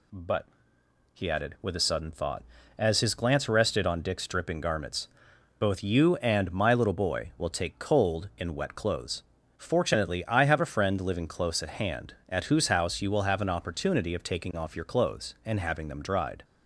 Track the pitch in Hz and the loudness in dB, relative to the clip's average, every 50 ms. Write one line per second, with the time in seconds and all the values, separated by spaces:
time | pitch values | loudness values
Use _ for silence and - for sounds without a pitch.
0 | _ _ - 92 85 90 101 82 - _ _ _ _ _ _ _ _ _ _ _ | _ _ -12 -12 -2 0 0 0 0 _ _ _ _ _ _ _ _ _ _ _
1 | _ _ _ - 98 85 78 76 73 73 - - - 98 85 87 - - 85 78 | _ _ _ -6 -2 -2 0 0 -2 -6 -10 -6 -6 -6 -2 0 0 0 0 -2
2 | 80 80 - - - 71 64 - - - - - - - - - 107 110 104 - | -2 -6 -6 -4 -4 -4 -4 -6 -12 -18 -20 -20 -20 -20 -6 0 2 2 4 4
3 | 123 107 - - 117 120 139 143 - - 110 110 113 107 - 107 90 90 85 85 | 2 0 0 0 2 2 2 2 2 4 4 4 4 4 2 2 2 2 0 0
4 | 82 92 92 - - - - 90 85 - 85 78 73 85 80 78 73 65 - - | -2 -4 -4 -4 -6 -4 -4 -4 -2 -2 -6 -4 -2 -2 -2 -2 -4 -6 -8 -8
5 | - - _ - - - - _ _ _ _ _ 110 104 95 - - 101 110 131 | -8 -8 _ -20 -20 -20 -20 _ _ _ _ _ 0 0 0 0 0 2 4 6
6 | 156 175 180 - - 120 107 104 95 87 87 92 104 117 123 120 117 104 87 87 | 6 6 4 2 2 2 2 4 2 0 0 2 4 4 6 6 4 2 2 2
7 | 101 85 67 57 58 - - - 85 82 - - 92 80 - _ - - 156 143 | 0 0 0 -2 -6 -8 -8 -6 -6 -4 -2 -4 -6 -6 -6 _ 0 2 4 4
8 | 107 87 80 82 95 101 - - 90 85 78 71 71 - - - - 107 85 65 | 4 4 0 -4 -6 -10 -10 -6 -6 -6 -4 -6 -6 -8 -8 -4 -2 -2 -2 -2
9 | 62 62 - - _ _ _ _ _ _ _ _ - - 160 175 175 - 127 110 | -4 -8 -10 -10 _ _ _ _ _ _ _ _ -4 0 0 2 2 2 2 2
10 | 98 85 90 90 85 - 113 127 143 143 151 143 170 - - 110 101 95 98 95 | 2 0 -2 -4 -2 2 4 4 6 6 4 2 2 -2 0 2 2 2 2 0
11 | 92 92 90 87 82 78 - - 90 85 80 - 80 78 - - 110 92 71 58 | 0 -2 -2 -2 -4 -6 -4 -2 -2 0 0 -2 -6 -6 -6 -4 -4 -4 -4 -6
12 | - - - - _ - 92 92 - - 151 160 156 - 98 87 85 87 - - | -10 -14 -18 -20 _ -4 -4 -4 0 2 2 2 4 4 2 2 2 0 -2 -2
13 | 101 98 101 104 98 98 98 95 104 95 87 85 - 87 85 - - 190 185 131 | -2 0 0 2 2 2 0 0 0 0 -2 -2 -4 -6 -8 -2 -2 0 0 0
14 | 82 85 85 87 - - 92 82 - 92 85 82 80 78 - 85 80 - - 127 | 0 -2 -4 -6 -4 -4 -6 -4 -4 -6 -6 -6 -8 -6 -6 -8 -8 -2 0 2
15 | 110 69 50 - - - - _ _ 110 113 101 90 82 78 82 78 76 67 71 | 2 2 -2 -6 -12 -14 -16 _ _ -4 -2 -2 -2 -2 -4 -4 -6 -8 -8 -8
16 | 73 - 95 95 78 60 50 - - _ _ _ _ | -4 -2 -2 0 -2 -2 -6 -12 -18 _ _ _ _